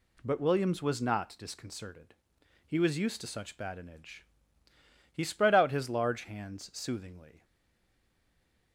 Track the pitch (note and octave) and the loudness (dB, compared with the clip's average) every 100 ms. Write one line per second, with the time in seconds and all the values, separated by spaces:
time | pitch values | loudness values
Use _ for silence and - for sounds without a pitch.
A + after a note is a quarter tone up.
0 | _ _ A#2 C#3 D3 F#3 F#3+ F3 C#3+ B2 | _ _ -4 0 4 4 2 0 0 0
1 | B2 A2+ F2+ - G2 - G2 - G2+ E2+ | 2 0 -2 -12 -14 -12 -14 -12 -12 -14
2 | D#2+ _ _ _ _ _ _ D#3 E3+ D3 | -20 _ _ _ _ _ _ 2 2 2
3 | A3 - - A2+ G2+ - G2+ F#2 F2 D#2+ | -2 -4 -10 -10 -12 -8 -8 -8 -12 -16
4 | E2 - _ _ _ _ _ _ _ _ | -18 -20 _ _ _ _ _ _ _ _
5 | _ - D#3+ - G#3 G3+ D3+ C#3 B2 A#2 | _ -6 -6 4 8 8 6 2 0 2
6 | A#2+ A#2 - G#2 G2 G2 - - - A2+ | 2 0 -6 -10 -10 -12 -12 -10 -6 -6
7 | F#2 F2+ D#2 - _ _ _ _ _ _ | -8 -16 -20 -20 _ _ _ _ _ _
8 | _ _ _ _ _ _ _ | _ _ _ _ _ _ _